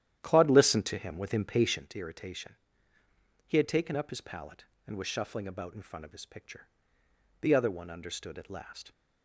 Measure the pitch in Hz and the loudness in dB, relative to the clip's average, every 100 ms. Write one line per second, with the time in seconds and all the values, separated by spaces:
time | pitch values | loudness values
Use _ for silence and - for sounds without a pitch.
0 | _ _ - 160 160 135 139 113 - 101 | _ _ 4 6 10 10 8 2 0 -6
1 | 92 80 98 110 98 120 117 - 71 107 | -8 -8 -2 -2 0 2 2 0 -8 -10
2 | 82 - 95 90 - _ _ _ _ _ | -10 -10 -12 -12 -16 _ _ _ _ _
3 | _ _ _ _ _ 160 151 160 170 143 | _ _ _ _ _ 2 2 0 -2 -6
4 | - - - 87 76 - - _ - 104 | -6 -10 -10 -12 -12 -16 -20 _ -10 -8
5 | 92 - 104 117 98 92 87 104 - 82 | -6 -4 -6 -6 -8 -10 -12 -14 -14 -14
6 | 78 - - - - - _ _ _ _ | -14 -18 -18 -20 -18 -20 _ _ _ _
7 | _ _ _ _ - 139 117 87 85 85 | _ _ _ _ 2 4 2 -4 -10 -12
8 | 85 - 92 76 - 92 - - - _ | -10 -10 -12 -14 -12 -14 -14 -18 -20 _
9 | _ _ | _ _